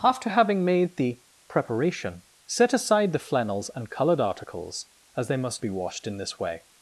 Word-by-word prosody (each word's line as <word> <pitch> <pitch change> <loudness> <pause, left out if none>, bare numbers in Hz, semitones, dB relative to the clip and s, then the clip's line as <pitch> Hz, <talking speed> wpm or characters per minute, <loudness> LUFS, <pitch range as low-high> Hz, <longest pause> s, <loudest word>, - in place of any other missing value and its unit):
After 255 -1 +4
having 205 -6 +5
made 180 0 +3
the 125 -3 -1 0.3
Preparation, 115 - -1 0.2
set 240 +1 +4
aside 210 -5 +4
the 150 - 0
flannels 100 -6 -1
and 115 -5 -8
coloured 170 +1 +3
articles, - - -5 0.3
as - - -1
they 140 - +1
must 125 -3 -3
be 115 - -3
washed 95 +2 -6
in 105 -2 -5
this 95 -2 -6
way. 85 - -5
135 Hz, 175 wpm, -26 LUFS, -, 0.3 s, having